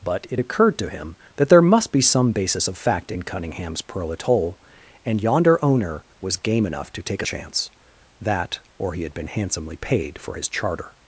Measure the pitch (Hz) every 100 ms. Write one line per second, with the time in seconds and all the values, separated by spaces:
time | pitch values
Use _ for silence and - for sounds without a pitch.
0 | - 90 - 127 123 - 220 - 92 95
1 | 80 82 - - 127 175 170 226 - 139
2 | 127 131 123 104 92 95 92 90 - 90
3 | - 90 - 95 82 78 87 78 - 98
4 | 82 82 - 120 85 92 - - - -
5 | 113 110 110 143 170 165 143 131 90 80
6 | _ _ 95 - 110 113 98 71 73 -
7 | - 98 - 82 78 - - _ _ _
8 | _ _ 107 95 87 - _ _ 95 85
9 | 80 78 78 - 95 - 78 80 - 120
10 | 73 76 - 90 - - 101 85 - _